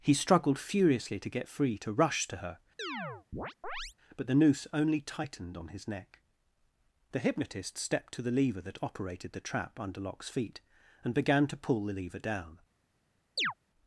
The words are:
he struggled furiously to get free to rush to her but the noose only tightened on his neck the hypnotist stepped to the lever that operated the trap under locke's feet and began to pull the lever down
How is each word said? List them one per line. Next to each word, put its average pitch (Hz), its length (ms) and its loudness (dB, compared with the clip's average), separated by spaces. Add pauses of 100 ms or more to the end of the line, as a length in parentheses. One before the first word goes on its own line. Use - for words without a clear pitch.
he 143 120 6
struggled 147 440 4
furiously 139 600 2
to 117 100 -6
get 123 180 -4
free 127 320 0
to 110 140 -4
rush 139 360 2
to - 80 -8
her 87 200 -8 (1600)
but 117 120 -6
the 131 80 2
noose 147 360 6
only 156 300 2
tightened 90 560 -8
on 82 120 -10
his 98 180 -10
neck 98 340 -8 (880)
the 127 80 -4
hypnotist - 580 -4
stepped - 360 -4
to - 80 -8
the 120 100 0
lever 120 300 2
that 92 200 -10
operated 92 500 -6
the 95 80 -8
trap - 400 -6
under 98 200 -6
locke's 98 320 -8
feet - 320 -6 (420)
and 123 100 -2
began 139 340 4
to 139 100 -6
pull 110 280 0
the 104 80 -2
lever 95 260 -6
down 87 400 -6 (1300)